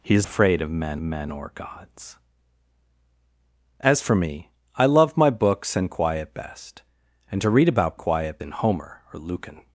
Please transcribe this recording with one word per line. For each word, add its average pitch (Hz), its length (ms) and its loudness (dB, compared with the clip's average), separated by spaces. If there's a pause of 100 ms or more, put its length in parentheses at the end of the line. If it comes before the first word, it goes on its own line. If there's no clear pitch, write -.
He - 140 2
is 101 120 2
afraid 95 400 2
of 78 100 -4
men 78 300 -4
men 76 300 -6
or 71 240 -12
gods. - 600 -18 (1600)
As 139 200 2
for 120 140 2
me, 80 360 -2 (240)
I 131 120 2
love 151 300 4
my 151 140 4
books 104 460 0
and 95 140 -2
quiet 80 440 -4
best, - 480 -16 (480)
and 98 100 -4
to 107 100 2
read 143 180 6
about 98 320 0
quiet 80 440 -4
in 73 100 -12
Homer 95 500 -2 (120)
or 85 60 -14
Lucan." - 460 -12 (140)